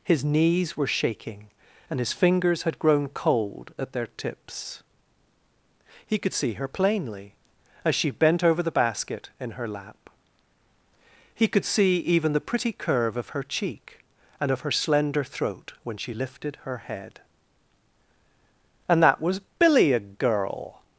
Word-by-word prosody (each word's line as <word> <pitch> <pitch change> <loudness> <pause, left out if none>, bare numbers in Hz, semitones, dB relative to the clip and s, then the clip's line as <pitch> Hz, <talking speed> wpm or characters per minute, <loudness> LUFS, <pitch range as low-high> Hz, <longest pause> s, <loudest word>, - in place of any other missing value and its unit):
His 160 -7 +2
knees 165 +3 +2
were 145 -3 -1
shaking, 105 -3 -3 0.4
and - - -3
his 125 - 0
fingers 180 -2 +3
had 165 -2 -2
grown 145 -2 +4
cold 105 - -1
at - - -6
their - - -3
tips. - - -9 1.3
He 215 - +1
could 190 -2 -3
see 115 - 0
her 135 +5 -5
plainly, 135 - -2 0.5
as - - +3
she - - +1
bent 165 +2 +3
over 170 0 +4
the 165 - -2
basket 115 -6 -1
in 125 -3 -6
her 120 0 -6
lap. 100 -2 -12 1.2
He 225 - +3
could 200 - +1
see 190 -4 +4
even 165 -3 +2
the 150 - +2
pretty 240 0 -1
curve 120 - -1
of 120 - -5
her - - -4
cheek, - - -6 0.4
and 145 -2 0
of 130 -1 -1
her - - -4
slender 150 -1 +2
throat 130 - -6
when 115 -3 -7
she 120 +4 -6
lifted 130 +5 -6
her 130 -1 -5
head. - - -11 1.7
And 165 -1 +6
that - - +7
was 180 +4 -1 0.2
Billy 310 - +7
a 120 - +3
GIRL! 100 0 -3
145 Hz, 150 wpm, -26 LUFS, 120-175 Hz, 1.7 s, that